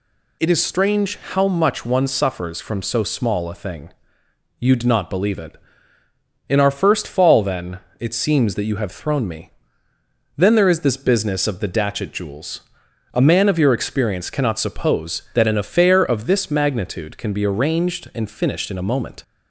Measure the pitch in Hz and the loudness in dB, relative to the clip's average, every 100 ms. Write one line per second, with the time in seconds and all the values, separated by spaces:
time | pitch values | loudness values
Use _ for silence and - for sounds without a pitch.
0 | _ _ _ _ 160 165 - 190 196 208 | _ _ _ _ 0 0 0 0 2 2
1 | 196 - - 190 196 175 156 - 120 127 | -2 -4 -6 0 0 2 0 0 -2 0
2 | 135 - 139 - 85 80 - 101 - 120 | 0 0 -2 -2 -8 -8 -6 -6 -2 -2
3 | 104 - 120 98 85 85 98 82 76 _ | -2 -2 -2 -2 -4 -6 -8 -8 -12 _
4 | _ _ _ _ _ _ 123 127 120 110 | _ _ _ _ _ _ 0 2 2 0
5 | 87 95 104 87 78 - _ _ _ _ | 0 -2 -2 -4 -8 -16 _ _ _ _
6 | _ _ _ _ _ 139 139 139 196 214 | _ _ _ _ _ 4 4 4 2 2
7 | - - 180 127 98 90 90 90 _ _ | 0 2 6 6 4 -4 -6 -10 _ _
8 | 117 - - 147 113 98 104 104 98 - | -6 -4 0 2 2 0 -4 -2 -4 -6
9 | 151 147 101 78 - _ _ _ _ _ | -4 -2 -2 -6 -14 _ _ _ _ _
10 | _ _ _ - 190 226 196 170 139 - | _ _ _ 2 4 6 4 4 2 0
11 | - 117 107 92 - 95 101 110 101 - | 0 2 0 -2 -2 -2 -2 0 -2 -4
12 | 85 - 80 71 - - _ _ _ _ | -8 -8 -12 -10 -12 -12 _ _ _ _
13 | _ 123 139 180 202 165 147 117 - - | _ 2 4 6 2 4 2 2 -2 -2
14 | 117 92 - - 123 110 104 - 160 101 | -2 -2 -4 -2 -2 0 -4 -2 -2 -2
15 | 82 - - - 113 107 - - 180 185 | -2 -8 -4 0 2 0 0 2 4 4
16 | 180 110 117 196 - 147 147 127 92 - | 2 -2 0 -2 0 0 0 0 -4 -6
17 | 78 - 107 101 101 98 147 165 175 - | -10 -6 -4 0 0 0 0 0 -2 -4
18 | - 117 107 - 165 85 - 95 92 131 | -10 -6 -6 -2 -2 -2 -6 -4 -2 -2
19 | 98 - - _ _ | -4 -10 -20 _ _